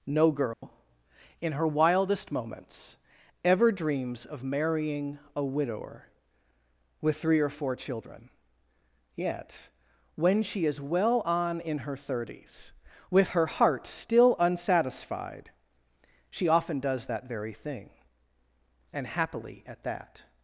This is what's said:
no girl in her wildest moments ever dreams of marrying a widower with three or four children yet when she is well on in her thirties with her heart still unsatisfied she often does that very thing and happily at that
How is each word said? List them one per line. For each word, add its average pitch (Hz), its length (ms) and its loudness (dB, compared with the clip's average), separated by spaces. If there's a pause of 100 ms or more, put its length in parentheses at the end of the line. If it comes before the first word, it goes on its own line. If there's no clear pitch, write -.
no 156 260 4
girl 131 400 -4 (680)
in 160 120 -2
her 156 140 0
wildest 175 640 2
moments - 680 -8 (480)
ever 185 260 6
dreams 139 540 -4
of 131 180 -10
marrying 147 760 -2 (160)
a 143 80 -2
widower 131 640 -4 (920)
with 156 160 0
three 160 240 2
or 147 100 2
four 139 260 -4
children 113 540 -10 (840)
yet - 540 -6 (460)
when 190 280 4
she 185 220 -2
is 147 160 0
well 190 400 2
on 170 400 0
in 151 180 -2
her 131 180 -6
thirties - 760 -8 (380)
with 185 180 4
her 165 180 2
heart 165 400 2
still 240 520 4
unsatisfied 131 1120 0 (760)
she 175 200 0
often 160 300 2
does 131 280 -2
that 120 260 -6
very 110 240 -4
thing 107 380 -10 (1000)
and 135 140 -6
happily 113 600 -6
at 120 160 -16
that - 420 -8 (200)